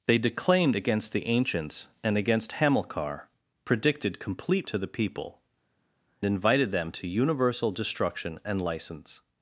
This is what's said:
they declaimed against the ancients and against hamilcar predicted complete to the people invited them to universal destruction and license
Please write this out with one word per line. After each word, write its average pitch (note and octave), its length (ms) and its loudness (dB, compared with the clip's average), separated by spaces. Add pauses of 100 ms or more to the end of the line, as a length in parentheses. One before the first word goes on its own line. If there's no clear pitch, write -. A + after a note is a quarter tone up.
they A#2 100 6
declaimed C3 600 4
against G#2+ 360 0
the - 140 -2
ancients A#2 640 -2 (140)
and G#2+ 140 2
against A2 360 0
hamilcar F#2 760 0 (360)
predicted A2 540 0
complete F3 460 -4
to - 120 -4
the F#2+ 100 -2
people - 540 -6 (840)
invited G#2 460 4
them E2+ 220 0
to - 140 -8
universal B2 640 0
destruction F2+ 720 -4
and G2 160 0
license E2 640 -6 (180)